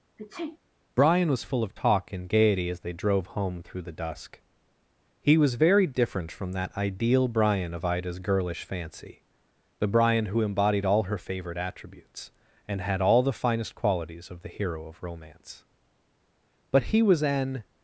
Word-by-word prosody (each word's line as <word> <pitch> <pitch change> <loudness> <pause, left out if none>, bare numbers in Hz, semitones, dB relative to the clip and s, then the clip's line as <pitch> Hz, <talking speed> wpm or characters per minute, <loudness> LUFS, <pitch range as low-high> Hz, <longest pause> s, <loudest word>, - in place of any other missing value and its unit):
Brian 165 +6 +5
was 130 -6 0
full 125 -4 -1
of 105 - -9
talk 95 -3 +1
and 90 -2 -8
gaiety 105 -4 +3
as 90 0 -6
they 90 - -6
drove 95 +1 0
home 90 -4 -5
through 90 +1 -10
the 85 -1 -11
dusk. 80 -1 -9 0.8
He 150 +2 +6
was 145 -5 +4
very 185 +8 +5
different 115 - -2
from 95 -2 -7
that 95 0 -5
ideal 115 +6 +2
Brian 105 -7 +1
of 85 +1 -7
Ida's 90 0 -2
girlish 90 -2 -2
fancy 85 -3 -10 0.6
the 105 - +1
Brian 115 +1 +3
who 110 +3 0
embodied 100 -1 +1
all 100 +3 +3
her 105 +2 -4
favourite 90 -1 -7
attributes, 90 +1 -9 0.4
and 100 -2 -4
had 95 0 -2
all 120 +6 +6
the 135 0 0
finest 115 -1 -2
qualities 85 -5 -3
of 90 -2 -13
the - - -11
hero 85 -4 -5
of 80 +2 -16
romance. 80 -3 -13 1.1
But 135 - +3
he 225 - +6
was 185 -8 +4
an 135 -4 -1
100 Hz, 165 wpm, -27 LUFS, 90-115 Hz, 1.1 s, He